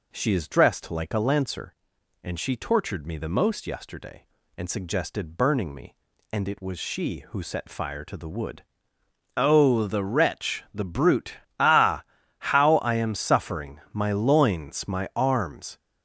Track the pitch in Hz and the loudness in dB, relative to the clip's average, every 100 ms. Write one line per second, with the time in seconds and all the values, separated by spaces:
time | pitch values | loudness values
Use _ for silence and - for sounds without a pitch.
0 | _ - 113 92 78 170 143 - - 82 | _ -4 0 0 2 4 4 4 -6 -4
1 | 82 110 117 147 135 - - _ _ _ | -2 0 2 2 0 -6 -12 _ _ _
2 | _ _ 90 85 - 123 - 233 - 90 | _ _ -6 -4 -4 -4 0 0 0 -6
3 | 73 80 80 98 208 - - 67 - - | -6 -6 -2 0 0 -2 -6 -8 -10 -14
4 | - - _ _ _ - 85 107 90 95 | -14 -16 _ _ _ -10 -6 -6 -2 -2
5 | 85 110 80 82 135 143 85 69 60 _ | -2 -6 -6 0 0 2 -2 -8 -16 _
6 | _ _ _ 107 98 98 95 90 - - | _ _ _ -4 -4 -4 -6 -8 -8 -4
7 | 160 87 - 101 85 - - - 73 73 | -4 -4 -8 -8 -6 -6 -8 -8 -6 -6
8 | 73 92 80 98 90 - _ _ _ _ | -10 -8 -8 -6 -6 -8 _ _ _ _
9 | _ _ _ - 139 156 143 120 104 104 | _ _ _ -2 4 6 6 4 2 0
10 | 98 127 127 - - - - 104 95 98 | 0 2 0 0 -8 -8 -8 -6 -4 2
11 | 170 131 - - _ - 143 156 110 76 | 4 2 -2 -18 _ 0 4 6 4 0
12 | _ _ _ _ - 143 147 156 117 117 | _ _ _ _ 0 4 6 4 2 0
13 | 113 104 - 127 - 85 71 71 - 107 | 0 -4 0 0 0 -8 -8 -14 -10 -2
14 | 104 101 117 151 131 85 71 - - 95 | 0 2 4 6 4 2 -6 -10 -6 -4
15 | 95 - 131 127 85 - - - _ _ | -4 -2 0 0 -2 -8 -16 -18 _ _